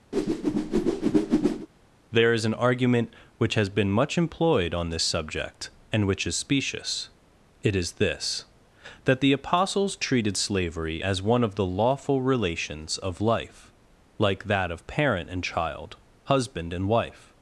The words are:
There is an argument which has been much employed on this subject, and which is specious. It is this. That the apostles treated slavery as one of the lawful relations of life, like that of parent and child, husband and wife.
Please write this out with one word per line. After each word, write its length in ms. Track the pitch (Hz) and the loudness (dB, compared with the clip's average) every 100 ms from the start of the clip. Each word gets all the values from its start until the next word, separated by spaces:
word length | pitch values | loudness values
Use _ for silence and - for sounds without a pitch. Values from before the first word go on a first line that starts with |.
| _ - - - - - - - - - - - - - - - - _ _ _ _ | _ -4 -2 -2 -2 -4 -2 -2 0 0 2 2 2 0 0 -4 -12 _ _ _ _
There 220 | 113 117 | 4 4
is 140 | 117 110 | 4 0
an 80 | |
argument 580 | 110 123 127 123 120 110 - - _ | 0 0 2 2 2 0 -8 -20 _
which 180 | 113 | 0
has 140 | - 101 | 2 0
been 220 | 104 98 | 2 2
much 260 | 101 147 - | 2 2 0
employed 560 | 165 - 165 131 85 | -2 0 2 4 2
on 160 | 87 85 | -2 -2
this 160 | 80 | -2
subject, 640 | - 87 78 82 - - - - - | -2 -2 -4 -6 -8 -10 -16 -16 -2
and 140 | 113 98 | 0 2
which 200 | 95 87 | 0 -2
is 100 | - | -4
specious. 720 | - 139 - - - - - _ _ _ _ _ | 0 0 0 -6 -8 -8 -10 _ _ _ _ _
It 160 | - 95 | 0 0
is 160 | 85 | -2
this. 540 | - 95 - - - - _ _ _ - - | 0 0 0 -6 -6 -10 _ _ _ -20 -4
That 160 | - 131 | 0 4
the 140 | 139 | 4
apostles 600 | 139 - 175 190 202 196 | 2 2 2 2 0 -2
treated 440 | - - 127 104 98 | -2 0 2 2 -2
slavery 640 | - 98 87 80 80 80 | 0 0 0 -4 -4 -2
as 220 | 92 95 | -2 0
one 200 | 98 123 | 2 2
of 120 | 117 98 | 2 0
the 100 | 95 | -2
lawful 560 | 92 117 139 - 135 | 2 0 0 0 0
relations 760 | 127 131 92 82 - 76 78 - | 2 2 0 -2 -6 -10 -8 -6
of 220 | 95 85 | -6 -2
life, 520 | 107 107 65 - - _ _ _ _ - | 0 0 -2 -16 -20 _ _ _ _ 0
like 240 | 104 98 | 0 0
that 260 | 95 101 90 | 0 0 0
of 180 | 82 - | -6 -6
parent 420 | - 147 95 80 | 0 2 0 -2
and 140 | 92 | -6
child, 500 | 87 - 80 67 78 - _ _ | -4 -2 -2 -6 -14 -18 _ _
husband 480 | - 139 117 85 82 | 0 0 0 -6 -6
and 160 | 87 98 | -4 0
wife. 400 | 117 78 - - _ | 0 0 -10 -20 _